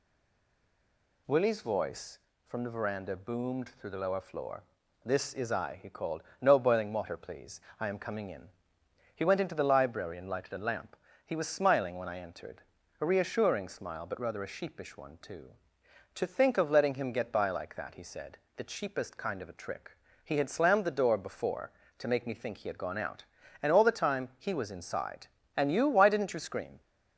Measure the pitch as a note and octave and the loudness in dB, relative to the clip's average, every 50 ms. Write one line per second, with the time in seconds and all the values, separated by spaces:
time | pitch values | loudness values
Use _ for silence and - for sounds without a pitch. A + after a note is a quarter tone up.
0 | _ _ _ _ _ _ _ _ _ _ _ _ _ _ _ _ _ _ _ _ | _ _ _ _ _ _ _ _ _ _ _ _ _ _ _ _ _ _ _ _
1 | _ _ _ _ _ - C3+ D#3+ F#3+ A3 A3 G3+ - A#2 G#2 F#2 D#2+ C2+ - - | _ _ _ _ _ 2 2 4 4 2 0 -2 -2 0 2 2 2 0 -4 -10
2 | - - - _ _ _ _ _ _ _ - A#2+ A#2+ A#2+ A2+ A2+ A2 G2+ G2+ F#2+ | -14 -14 -18 _ _ _ _ _ _ _ -6 -4 -4 -4 -4 -2 -2 -2 -2 -4
3 | F#2+ F#2+ F#2+ F#2 F#2+ - A#2+ A#2+ A#2+ B2+ B2+ C3 B2 - - - - G2+ F#2 F#2+ | -4 -6 -8 -8 -6 -6 -6 -4 -4 -4 -4 -6 -8 -10 -14 -14 -12 -10 -6 -4
4 | F#2+ F#2 F#2+ F#2+ - - - D#2+ C2 G#1+ G1+ - - _ _ _ _ _ _ _ | -4 -2 -4 -4 -6 -8 -10 -8 -8 -8 -10 -12 -14 _ _ _ _ _ _ _
5 | _ A2 C3+ C#3 - - - C3 B2 A2 A2+ F#2+ E2+ C#2+ C#2 F#2 - G2 - - | _ 0 0 0 0 -4 -6 -6 -4 -2 -2 -2 -2 -4 -8 -12 -16 -16 -8 -6
6 | G2+ E2+ D#2 D#2+ - - - _ B2+ C3+ C#3+ C3+ A#2+ B2 A#2 A2+ G#2+ G#2 G#2+ G#2+ | -4 -4 -4 -6 -10 -18 -14 _ 6 6 6 8 8 4 4 4 2 -2 -4 -4
7 | F#2+ - F2 D#2+ - - E2 C#2+ B1 - - - _ - - _ A2 G#2 G2+ G#2 | -4 -4 -8 -10 -8 -12 -12 -12 -12 -16 -18 -18 _ -20 -10 _ -6 -6 -6 -6
8 | - A#2 G#2 G#2+ G#2 F#2+ E2 C2+ - F#2 _ _ _ _ _ _ _ _ _ _ | -6 -6 -6 -6 -8 -8 -12 -14 -16 -20 _ _ _ _ _ _ _ _ _ _
9 | _ _ _ - D#3+ E3+ G3 F#3+ G3 E3+ E3+ D3+ C#3+ C#3 C3+ C3+ C3 B2 A2+ A2 | _ _ _ 0 2 4 4 4 2 -2 0 0 4 4 6 4 4 2 0 -4
10 | F#2 E2+ E2+ F2+ F#2 F#2+ F#2 F#2 F#2 - G2+ F#2+ G#2 A#2 A2+ E2 - - - _ | -6 -6 -6 -8 -6 -6 -6 -6 -6 -8 -10 -4 -4 -4 -4 -4 -8 -14 -20 _
11 | _ _ - _ _ _ D#3+ D#3 D#3 - - - F#3+ F#3+ E3+ B2 G2 F2 F2+ F2+ | _ _ -20 _ _ _ -6 -6 -6 -6 -6 2 4 4 6 6 2 -2 -4 -6
12 | F#2 F2+ F2 F#2 F2+ E2+ F2 - - - - - _ _ _ _ _ _ _ _ | -8 -8 -8 -8 -10 -12 -14 -14 -14 -14 -14 -14 _ _ _ _ _ _ _ _
13 | - D#3+ F#3+ F#3+ F3 - - A3+ A3+ F#3 C3+ G#2 F#2 F2+ - - G2 F2 D#2+ D#2+ | 0 2 2 2 2 2 2 4 4 4 4 2 -2 -6 -10 -10 -8 -8 -6 -8
14 | E2+ F#2 G2 - B2 A#2 G#2+ G#2 G2 F#2+ - - - - - - F#2 - - - | -6 -6 -6 -4 -4 -4 -2 -4 -6 -6 -8 -8 -10 -10 -8 -12 -14 -12 -12 -14
15 | D2 C#2 D#2 - - - G2+ D#2+ C2 B1+ - _ _ _ _ _ _ _ - - | -14 -14 -16 -18 -14 -14 -14 -14 -14 -16 -20 _ _ _ _ _ _ _ -20 -20
16 | _ _ _ - F#3 F3+ - - C4 C4+ A#3 G3 E3+ C#3+ D3 D3+ D3 C#3+ C3 C3 | _ _ _ -6 -6 -4 4 4 4 4 6 2 2 6 6 6 6 6 0 -2
17 | C3+ B2+ A#2 B2 A#2 - - G#2+ G2+ F#2+ F2+ D2+ D#2 - - - D2 C2+ - - | -4 -2 -2 -2 -2 2 2 2 2 2 0 -2 -4 -6 -10 -10 -10 -10 -12 -14
18 | E2+ - - E2+ C#2 C2+ - _ _ _ _ - B2+ - - - G#3 G3 _ - | -16 -12 -10 -10 -12 -12 -14 _ _ _ _ -12 -10 -10 -8 -8 -8 -4 _ -4
19 | B2 - - - - A2+ G2+ F#2 F2 E2 D#2+ - - - - - _ - - _ | -6 -4 -8 -8 -6 -6 -4 -6 -8 -10 -10 -12 -8 -8 -8 -8 _ -20 -20 _
20 | _ _ - _ _ - D#3+ D3 C#3 B2+ - - E3 F3 G3+ A3 F#3+ E3+ C3+ C3+ | _ _ -20 _ _ -2 0 0 0 0 0 4 6 6 6 4 2 0 2 4
21 | C3 A#2+ A2 G2+ F#2+ - - - - G2+ - - - - _ _ _ _ _ _ | 4 4 4 2 0 -8 -6 -2 -2 -2 -2 -4 -8 -12 _ _ _ _ _ _
22 | - A#2 B2 A#2 - A#2+ G#2+ - - A#2+ G2 - - F#2 - - F#2+ F2+ F2+ G#2+ | -2 0 0 0 0 -4 -8 -6 -6 -8 -8 -6 -8 -8 -6 -4 -6 -4 -4 -2
23 | G2+ C2 G#1 - - _ _ _ - - - - - D3 D#3+ G3 A3+ A#3 A3 - | -4 -4 -6 -10 -18 _ _ _ -20 -20 -12 -4 0 6 8 8 8 8 4 4
24 | F3+ D3 C#3 C3 C3 B2 - _ - G3+ F#3+ D3+ A2+ G2 G2+ F2+ E2 - - D2+ | 2 2 2 0 -4 -8 -12 _ -6 -4 -2 -2 -2 -4 -6 -10 -8 -4 -4 -4
25 | A#1 G1+ G1+ - - _ _ _ _ _ _ - C#3+ C#3+ D#3 G#3 C4+ D4+ C4 G3 | -4 -4 -8 -12 -18 _ _ _ _ _ _ 0 0 2 2 2 2 4 6 8
26 | F#3+ G#3 G3+ G#3 G3+ F#3 - E3 - - - A2+ E2+ C2+ C#2 C#2 _ _ _ _ | 8 8 6 2 -2 -4 -4 -8 -8 -6 -6 -6 -8 -8 -16 -20 _ _ _ _
27 | _ _ _ | _ _ _